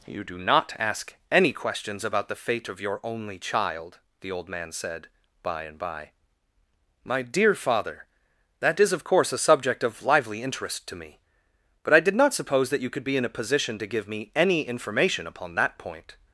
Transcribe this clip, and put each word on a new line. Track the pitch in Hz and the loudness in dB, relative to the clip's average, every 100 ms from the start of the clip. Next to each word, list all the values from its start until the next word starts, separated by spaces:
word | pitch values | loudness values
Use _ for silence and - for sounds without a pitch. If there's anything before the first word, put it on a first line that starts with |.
| - | -10
"You | 98 | -10
do | 95 90 | -10 -6
not | 92 147 - - | 2 2 2 -4
ask | 110 104 - - _ | -4 -4 -10 -18 _
any | 175 170 | 4 4
questions | - 110 - - 101 | 2 -6 -6 -8 -6
about | 107 104 101 | -2 -2 -2
the | |
fate | 107 - 117 113 | -6 -4 -4 -4
of | 95 | -8
your | 101 104 | -6 -6
only | 117 113 107 92 | -6 -8 -8 -10
child," | - 113 95 80 85 - _ _ | -4 -2 -2 -4 -12 -18 _ _
the | 95 | -8
old | 92 85 | -8 -6
man | 87 82 | -8 -8
said, | - 90 82 - _ _ _ | -8 -8 -8 -14 _ _ _
by | 92 82 | -6 -6
and | 78 78 | -8 -8
by. | 87 78 76 _ _ _ _ _ _ _ _ _ | -8 -8 -12 _ _ _ _ _ _ _ _ _
"My | - 131 | -4 -4
dear | 123 143 214 | -2 4 4
father, | 175 143 113 90 76 - _ _ _ _ _ | 4 2 0 0 -10 -20 _ _ _ _ _
that | 139 165 | 0 4
is | 202 | 4
of | 180 | 4
course | - 185 131 | 4 4 4
a | 131 - | 0 6
subject | 151 127 117 | 6 4 0
of | 123 - | -2 -2
lively | 110 151 110 107 | 4 4 4 -6
interest | 131 127 98 - - | -6 -6 -8 -8 -10
to | 90 | -14
me; | 78 _ _ _ _ _ _ _ | -14 _ _ _ _ _ _ _
but | - | 6
I | 156 | 6
did | 165 208 | 6 4
not | 285 | 2
suppose | - 143 135 127 | 2 0 2 2
that | 143 | 0
you | 123 | -2
could | 147 | -4
be | 127 135 | -2 0
in | 117 | 0
a | - | -4
position | 110 143 - 107 | 0 0 0 -6
to | 104 | -4
give | 113 98 | -4 -4
me | 107 110 | -8 -4
any | 151 185 170 123 | 2 4 2 -2
information | 120 - 110 180 - 82 | -6 -4 0 0 0 -8
upon | - 90 85 | -12 -6 0
that | 131 - | 0 -2
point." | 95 80 - - _ | -14 -14 -18 -20 _